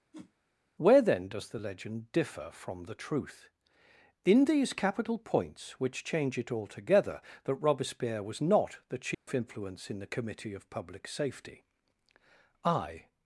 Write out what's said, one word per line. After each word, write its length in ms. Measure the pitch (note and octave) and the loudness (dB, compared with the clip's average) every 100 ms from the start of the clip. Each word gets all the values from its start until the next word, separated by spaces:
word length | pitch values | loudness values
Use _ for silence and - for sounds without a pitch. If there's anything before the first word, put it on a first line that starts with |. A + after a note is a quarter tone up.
| _ D4+ - _ _ _ _ - | _ -20 -20 _ _ _ _ 2
Where, 240 | E3 C#4 | 8 8
then, 260 | G#3+ G#2 F#2+ | 8 0 -2
does 220 | G#2 - | -8 -8
the 80 | A#2 | -8
legend 560 | G#2 F#2+ G#2 A2 A2+ | -8 -10 -10 -10 -2
differ 380 | E3 - - D2+ | -2 -2 -6 -12
from 320 | - - F2+ | -12 -10 -10
the 100 | F2 | -10
truth? 540 | A2 - D3+ F#2+ - - _ _ _ _ - _ _ | -12 -4 -4 -4 -14 -20 _ _ _ _ -20 _ _
In 200 | F3 A#3+ | 6 8
these 300 | C#4 D4+ B3+ | 8 4 2
capital 420 | - F#3+ - A3+ A#3 | 2 0 0 -4 -4
points, 640 | - C3 E2 - - - | 2 0 0 -10 -18 -4
which 240 | C3 - | -4 -2
change 320 | - E3 C#3 B2 | -4 0 0 -2
it 140 | A#2 | -4
altogether: 720 | A#2 G2+ - G#2 G3 G2+ D2+ - - | -4 -6 -10 4 4 4 -8 -14 -8
that 100 | - | -4
Robespierre 680 | C3+ D3+ C3+ C3+ - A#2+ A2 | 2 2 2 -2 -4 -4 -2
was 200 | G2+ A2 | -6 -2
not 340 | D#3 G3+ - - _ | 4 4 2 -8 _
the 100 | B2 | -8
chief 340 | - - - | -6 -8 -4
influence 560 | C3 A2+ A#2 G2 F#2 - | -4 -4 -8 -10 -10 -10
in 120 | G2+ | -10
the 120 | G2 | -6
Committee 400 | - A2+ F#2+ A2+ | -6 -6 -8 -10
of 160 | F#2+ _ | -12 _
Public 380 | A#2 F2+ F#2+ - | -10 -10 -14 -12
Safety, 580 | - C#3+ - - - _ _ _ _ _ _ _ _ _ _ | -6 -6 -6 -16 -18 _ _ _ _ _ _ _ _ _ _
i. 440 | E3+ D#3 D#2+ E2 - _ | -2 0 -4 -12 -20 _